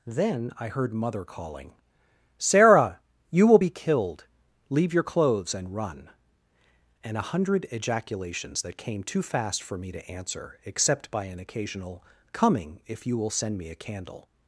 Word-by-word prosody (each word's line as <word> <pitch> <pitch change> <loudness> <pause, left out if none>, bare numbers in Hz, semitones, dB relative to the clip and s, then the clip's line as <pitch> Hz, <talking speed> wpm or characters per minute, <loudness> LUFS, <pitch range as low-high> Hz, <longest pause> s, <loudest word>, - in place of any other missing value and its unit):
Then 120 - -2
I 115 - -8
heard 125 +2 -4
mother 110 -3 -4
calling, - - -14 0.6
"Sarah! - - +8 0.3
You 185 +5 +6
will 220 -2 +10
be 190 -3 +1
killed! 120 - -2 0.4
Leave 160 +5 +1
your 170 -1 +3
clothes 115 - +1
and 95 -1 -10
run!" 100 -10 -8 0.9
and 110 -1 -7
a - - -2
hundred 190 - -1
ejaculations 110 -6 -5
that - - -12
came 105 -4 -8
too 190 - -3
fast 105 - -3
for 100 - -9
me 90 0 -10
to - - -13
answer 90 0 -9
except - - +1
by 105 -3 -4
an 90 -2 -12
occasional 95 -2 -9 0.3
"Coming, 75 +1 0
if 110 0 -11
you 120 -1 -2
will 110 -1 -3
send 110 -1 -2
me 85 -3 -11
a 80 - -12
candle!" 100 -1 -13
110 Hz, 160 wpm, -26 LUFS, 95-125 Hz, 0.9 s, will